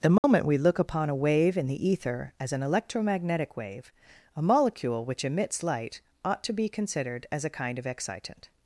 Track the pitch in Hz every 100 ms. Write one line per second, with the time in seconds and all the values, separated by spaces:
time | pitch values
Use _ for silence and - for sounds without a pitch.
0 | 160 196 285 202 151 143 160 175 165 160
1 | 151 139 147 151 170 185 131 139 185 190
2 | 127 123 135 _ 127 135 139 185 - 233
3 | 214 190 170 170 151 - 104 101 - _
4 | _ - _ - 165 269 262 - 127 117
5 | 120 127 139 165 214 - 170 127 117 -
6 | _ _ 185 - - 214 220 - 202 156
7 | 127 123 - 147 147 - 123 123 127 123
8 | - 92 - - - _